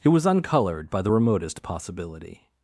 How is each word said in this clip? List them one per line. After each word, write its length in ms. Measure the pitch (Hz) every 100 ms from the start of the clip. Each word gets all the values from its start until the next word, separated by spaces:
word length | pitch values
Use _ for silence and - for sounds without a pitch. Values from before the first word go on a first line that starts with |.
It 60 | 147
was 160 | 165
uncolored 640 | 180 185 170 147 98 80 78
by 140 | 98
the 80 | 95
remotest 520 | 110 117 101 80 -
possibility. 880 | - 85 - 90 85 80 50 - _ _